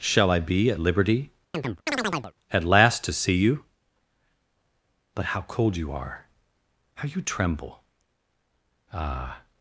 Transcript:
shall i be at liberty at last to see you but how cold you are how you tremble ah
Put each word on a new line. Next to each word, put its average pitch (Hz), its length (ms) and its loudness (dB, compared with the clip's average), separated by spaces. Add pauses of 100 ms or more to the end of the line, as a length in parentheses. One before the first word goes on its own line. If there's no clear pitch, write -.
shall 98 280 4
i 87 80 2
be 90 320 0
at - 80 -4
liberty 98 560 0 (1160)
at 85 160 0
last 104 400 6
to 85 80 -2
see - 220 0
you 110 280 2 (1500)
but - 180 -6
how 95 80 -4
cold 104 380 0
you 78 120 -4
are 69 360 -10 (720)
how 147 120 -8
you 170 140 -6
tremble 80 600 -2 (1080)
ah 65 500 -6 (180)